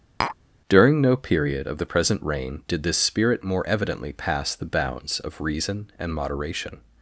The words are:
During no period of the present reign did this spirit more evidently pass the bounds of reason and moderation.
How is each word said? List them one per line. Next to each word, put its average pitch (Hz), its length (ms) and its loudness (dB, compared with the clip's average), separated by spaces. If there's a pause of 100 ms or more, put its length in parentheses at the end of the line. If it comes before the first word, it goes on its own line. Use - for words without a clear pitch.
(680)
During 139 320 8
no 127 160 4
period 71 500 -2
of 73 140 -4
the 85 80 -4
present 87 340 2
reign 67 460 -4
did 80 160 -2
this 82 140 0
spirit 110 480 0
more 92 180 0
evidently 90 480 -2
pass - 440 -4
the - 100 -10
bounds 69 540 -4
of - 200 -10
reason 78 600 -4
and 85 120 -4
moderation. 73 720 -6 (200)